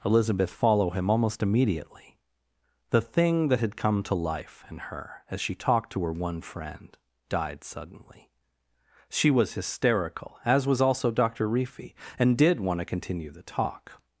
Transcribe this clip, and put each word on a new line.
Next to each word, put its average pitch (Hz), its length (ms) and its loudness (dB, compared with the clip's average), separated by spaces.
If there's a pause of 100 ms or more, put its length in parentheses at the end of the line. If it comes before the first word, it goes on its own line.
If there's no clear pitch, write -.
Elizabeth 104 460 2
follow 104 400 2
him 90 200 -2
almost 113 340 0
immediately. 104 720 -2 (720)
The 117 120 4
thing 165 460 2
that 131 120 2
had 107 180 -2
come 104 260 0
to 98 120 -2
life 80 540 -6
in 80 80 -12
her - 520 -12
as 95 100 -6
she - 160 -6
talked - 380 0
to 92 100 -2
her 82 80 -2
one 85 300 -4
friend 78 560 -12 (320)
died 76 340 -4
suddenly. - 640 -16 (800)
She - 200 2
was 123 240 2
hysterical, - 920 -2
as 127 220 2
was 131 140 2
also 131 300 2
Doctor 113 360 0
Reefy, 123 460 -4 (240)
and 123 200 4
did 151 220 4
want 90 200 0
to 87 60 -4
continue 85 460 -4
the 85 120 -18
talk. - 580 -6 (180)